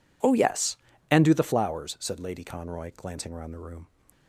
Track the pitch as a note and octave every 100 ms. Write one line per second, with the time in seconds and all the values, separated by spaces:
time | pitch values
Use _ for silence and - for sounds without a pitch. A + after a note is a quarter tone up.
0 | _ _ B3+ B3+ - - - - _ _
1 | _ D#3 D#3 D3+ - A#2+ G2 D#2+ D2+ -
2 | - F2 F#2 F2+ F2 F2 E2+ E2+ E2 -
3 | F#2 E2+ E2+ E2 E2 E2 E2 E2+ E2+ _
4 | _ _